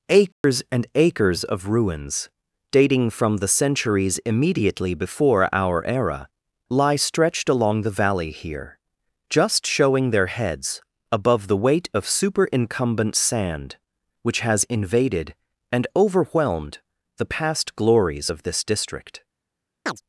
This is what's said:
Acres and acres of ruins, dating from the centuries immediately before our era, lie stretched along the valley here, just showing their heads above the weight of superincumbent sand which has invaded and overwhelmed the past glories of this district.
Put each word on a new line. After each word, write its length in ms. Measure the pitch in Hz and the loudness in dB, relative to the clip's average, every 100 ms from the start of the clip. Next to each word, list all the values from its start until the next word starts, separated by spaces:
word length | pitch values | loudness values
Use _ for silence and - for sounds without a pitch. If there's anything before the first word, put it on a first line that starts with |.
| - | 6
Acres 520 | 190 196 _ 143 127 - | 4 4 _ 0 0 -2
and 160 | 123 113 | -2 0
acres 480 | 135 170 - 101 85 | 2 2 4 2 2
of 240 | - 104 98 | -2 -6 -2
ruins, 640 | 113 104 78 71 - - _ _ _ _ | 0 0 -4 -6 -8 -10 _ _ _ _
dating 400 | 135 139 131 117 | 4 4 4 0
from 260 | - 110 107 | 0 0 0
the 100 | 95 | 0
centuries 680 | - 143 139 113 101 95 85 | 2 2 0 0 0 0 -2
immediately 720 | 117 110 160 156 101 - 92 | -2 0 0 2 -2 0 -4
before 540 | 82 92 - 147 104 95 | -4 -6 0 2 4 2
our 320 | 95 92 87 | 2 0 -2
era, 420 | - 127 98 69 67 _ _ _ _ | -2 -2 -2 -4 -12 _ _ _ _
lie 280 | 127 143 143 | 0 2 0
stretched 500 | - - 165 - - | -2 0 0 0 -2
along 340 | 131 107 110 | 0 2 0
the 160 | 107 98 | -2 0
valley 340 | 101 95 80 | 0 0 -4
here, 480 | 78 85 71 65 - _ _ _ _ _ | -8 -10 -10 -12 -20 _ _ _ _ _
just 360 | 151 214 - | 0 0 -2
showing 460 | - - 139 135 131 | -2 2 2 2 2
their 160 | 107 92 | 2 0
heads 540 | - 104 73 65 - _ _ _ | -2 -4 -4 -8 -10 _ _ _
above 360 | 110 120 120 98 | 0 2 2 2
the 100 | 98 | 0
weight 320 | 120 160 - | 2 0 0
of 140 | 104 - | -4 -2
superincumbent 1080 | - 196 196 185 131 117 - 123 110 110 | -2 0 0 0 0 -2 -2 -2 0 0
sand 600 | - - 120 92 76 69 - _ _ _ _ | 0 0 -2 -4 -6 -10 -16 _ _ _ _
which 180 | 120 - | -4 -2
has 240 | 120 120 | 0 2
invaded 680 | 143 117 95 117 131 87 76 - _ _ _ | 2 -2 0 0 2 -2 -6 -14 _ _ _
and 160 | 123 117 | -4 0
overwhelmed 840 | 175 208 185 160 165 135 82 73 - _ _ _ - | 2 2 2 0 0 0 -2 -6 -14 _ _ _ -10
the 80 | |
past 500 | 117 - 156 156 - | -6 -4 -4 -4 -8
glories 540 | - 110 113 90 73 73 | 0 4 4 2 -2 -6
of 160 | 80 | -6
this 220 | 87 - | -6 -6
district. 580 | - 104 - - - - _ _ _ _ _ _ - 120 | -4 -4 -4 -10 -14 -20 _ _ _ _ _ _ -10 -10